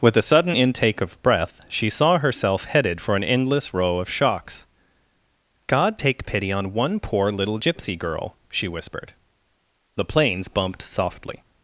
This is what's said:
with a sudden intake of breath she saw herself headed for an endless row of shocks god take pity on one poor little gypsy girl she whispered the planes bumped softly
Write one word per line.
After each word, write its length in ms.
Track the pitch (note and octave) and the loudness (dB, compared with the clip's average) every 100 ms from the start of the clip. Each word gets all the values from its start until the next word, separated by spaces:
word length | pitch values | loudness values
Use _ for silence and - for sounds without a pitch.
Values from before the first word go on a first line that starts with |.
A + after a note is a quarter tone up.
with 160 | A#2+ A2 | 6 4
a 60 | |
sudden 340 | - D3+ F3 | 6 4 4
intake 460 | E3 B2+ B2 A2+ - | 2 2 4 0 0
of 200 | F#2 - | -6 0
breath 380 | B2+ G2+ E2 - - | 2 2 0 -6 -10
she 220 | - A2 | -2 -2
saw 300 | - D3+ F3 | 2 4 4
herself 440 | C#3 - G2+ G2 | 2 0 0 0
headed 380 | - D3+ G#2+ F2 | 0 0 0 -2
for 160 | - G2 | 0 0
an 80 | |
endless 480 | G2 B2+ C3 C#3+ - | 2 0 2 -2 -2
row 260 | F#2 F2+ F2+ | -2 0 0
of 100 | F2+ | -4
shocks 560 | - C3+ F#2+ - - - _ _ _ _ _ _ _ _ _ - | 0 0 0 -8 -18 -20 _ _ _ _ _ _ _ _ _ -2
god 320 | C3 F#3+ A3 | 2 2 0
take 300 | C#3 B2+ - | -2 -2 -4
pity 260 | G#2 F#2+ | -4 -2
on 220 | G2 F#2+ | -2 -2
one 260 | G#2+ C#3 G#3 | -2 -2 -2
poor 320 | - G#2 G2+ | -2 0 0
little 260 | G2 G2 A2 | 0 -2 0
gypsy 400 | E3 E3 - E2+ | -2 -2 -6 -6
girl 400 | E2+ D#2 - _ _ | -4 -4 -8 _ _
she 160 | - G2+ | -6 -6
whispered 460 | E2 - - - _ _ _ _ _ _ _ _ | -6 -10 -14 -14 _ _ _ _ _ _ _ _
the 100 | - | -6
planes 440 | F#2+ D#3 C#3+ F#2 F#2+ | 0 2 2 -2 -4
bumped 340 | G#2 F#2+ - | -2 -2 -6
softly 600 | - - F#2 - - - _ _ | -8 -4 -4 -4 -14 -14 _ _